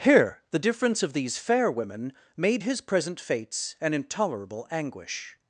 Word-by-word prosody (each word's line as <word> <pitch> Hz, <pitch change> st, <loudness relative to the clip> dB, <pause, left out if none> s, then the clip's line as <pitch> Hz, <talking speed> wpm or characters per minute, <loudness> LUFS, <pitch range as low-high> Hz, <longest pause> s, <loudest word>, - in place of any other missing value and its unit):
Here 280 Hz, +1 st, +8 dB
the 165 Hz, -, +1 dB
difference 230 Hz, +2 st, +2 dB
of 170 Hz, -8 st, 0 dB
these 130 Hz, -5 st, -1 dB
fair 235 Hz, -1 st, +3 dB
women 115 Hz, +2 st, -5 dB, 0.2 s
made 200 Hz, +6 st, +2 dB
his 255 Hz, +3 st, -1 dB
present 175 Hz, -3 st, -1 dB
fates 110 Hz, -1 st, -3 dB
an 155 Hz, 0 st, +1 dB
intolerable 140 Hz, -, -3 dB
anguish. 155 Hz, -6 st, -6 dB
165 Hz, 155 wpm, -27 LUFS, -, 0.2 s, Here